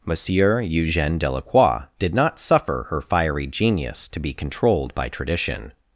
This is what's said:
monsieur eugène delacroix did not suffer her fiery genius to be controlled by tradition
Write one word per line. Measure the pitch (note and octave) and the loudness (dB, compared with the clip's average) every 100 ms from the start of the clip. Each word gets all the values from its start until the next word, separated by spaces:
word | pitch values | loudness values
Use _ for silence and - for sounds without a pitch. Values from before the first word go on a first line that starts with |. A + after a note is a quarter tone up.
monsieur | - E2 - F#2+ G2 A#2 | -2 -2 0 4 4 2
eugène | G2 D#2+ E2 E2 D2 E2 | 0 0 2 0 0 0
delacroix | D2 C2 - B2+ G2+ A1+ - _ | 0 -4 2 4 4 2 -8 _
did | F2+ | -2
not | G#2+ D#3 - | 0 0 0
suffer | - D#3 - B1+ - | 2 2 2 -6 -4
her | D#2 | -6
fiery | - F2+ D#2+ C#2+ | 0 0 0 -2
genius | C#2 - A2 F#2+ B1+ - - | -4 0 0 0 -2 -2 -2
to | - | -4
be | D2 | -6
controlled | - C#2+ - B2 F2 C2 | -6 -8 0 2 2 -2
by | - B1+ | -4 -6
tradition | - C2+ E2+ - - A#1 _ _ | -6 -4 -2 -2 -6 -10 _ _